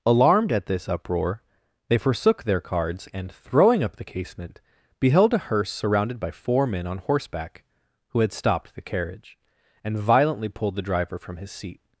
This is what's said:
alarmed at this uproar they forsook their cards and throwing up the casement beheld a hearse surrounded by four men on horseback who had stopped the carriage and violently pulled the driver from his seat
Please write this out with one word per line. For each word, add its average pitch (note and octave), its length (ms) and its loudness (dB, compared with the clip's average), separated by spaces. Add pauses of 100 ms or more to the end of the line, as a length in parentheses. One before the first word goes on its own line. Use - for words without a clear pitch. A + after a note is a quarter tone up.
alarmed C#3 480 4
at G#2+ 140 0
this F#2+ 240 -4
uproar F2 540 -2 (440)
they A#2+ 120 2
forsook C#3 440 2
their F#2+ 180 0
cards E2+ 520 -4
and F#2 180 -8
throwing F#3 520 2
up - 140 -6
the - 60 -12
casement - 560 -10 (400)
beheld E3+ 320 6
a - 180 -2
hearse G#2 220 0
surrounded G#2 480 -2
by F2 120 -6
four B2+ 340 0
men F2+ 220 -4
on F2+ 100 -6
horseback - 680 -6 (440)
who A#2 140 -2
had A2 120 0
stopped - 400 -2
the - 80 -16
carriage - 560 -8 (460)
and A2 140 -4
violently A2 520 2
pulled G2+ 260 -4
the G2 60 -4
driver F2+ 380 -4
from - 180 -12
his G2 140 -14
seat - 300 -14 (180)